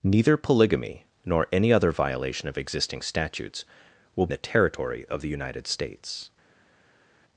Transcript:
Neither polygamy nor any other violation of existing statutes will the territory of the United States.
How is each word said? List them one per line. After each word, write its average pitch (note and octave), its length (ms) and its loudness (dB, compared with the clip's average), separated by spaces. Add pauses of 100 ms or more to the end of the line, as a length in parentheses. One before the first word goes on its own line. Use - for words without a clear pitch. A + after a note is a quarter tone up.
Neither A2+ 340 4
polygamy G#2 680 2 (180)
nor E2+ 260 2
any G#2+ 220 4
other F#2+ 180 4
violation C2+ 560 -2
of C#2+ 100 -8
existing C#2+ 440 -6
statutes - 640 -6 (500)
will F#2 140 2
the C#2+ 80 -4
territory C2+ 720 -2
of - 120 -6
the D2+ 80 -6
United C#2 380 -8
States. - 640 -10 (1080)